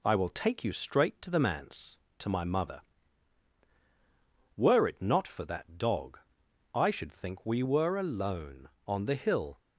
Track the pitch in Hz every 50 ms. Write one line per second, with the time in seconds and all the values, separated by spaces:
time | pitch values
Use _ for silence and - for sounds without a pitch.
0 | - 104 107 95 92 87 - - - 220 247 - - 104 87 - - - - 139
1 | 151 202 _ _ - 180 175 165 139 101 80 73 67 - - - - - - _
2 | _ _ _ _ - 104 95 90 87 87 90 95 90 78 73 71 _ _ _ _
3 | _ _ _ _ _ _ _ _ _ _ _ _ _ _ _ _ _ _ _ _
4 | _ _ _ _ _ _ _ _ _ _ _ - 113 165 247 233 147 87 78 _
5 | 92 98 135 190 - - - - 82 78 85 - - - 82 85 117 117 104 76
6 | 67 - - - _ _ _ _ _ _ _ _ _ _ - 117 156 208 202 -
7 | - 78 - - - 90 92 - _ 110 117 123 127 131 135 151 160 170 190 196
8 | 196 175 127 98 98 101 95 85 78 71 69 65 67 - _ _ _ - 101 98
9 | 101 120 139 127 - 220 190 104 80 73 69 _ _ _ _